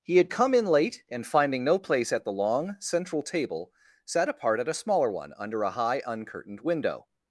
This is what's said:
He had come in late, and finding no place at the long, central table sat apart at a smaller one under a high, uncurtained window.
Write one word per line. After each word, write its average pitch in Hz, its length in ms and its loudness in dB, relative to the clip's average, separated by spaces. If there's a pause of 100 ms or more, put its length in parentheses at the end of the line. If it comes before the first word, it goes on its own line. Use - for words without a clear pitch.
He 175 140 4
had 180 140 6
come 262 240 2
in 233 100 4
late, 165 440 2
and 120 180 -8
finding 139 360 2
no 156 140 4
place 143 340 0
at 120 120 -2
the 107 80 -4
long, 117 480 0
central 175 420 -2
table 98 500 -4 (320)
sat 170 240 0
apart 117 320 0
at 123 100 -2
a 156 40 -2
smaller 160 380 2
one 73 260 -8
under 107 240 -4
a 101 160 -2
high, 123 300 0
uncurtained 107 540 -10
window. 123 440 -2 (240)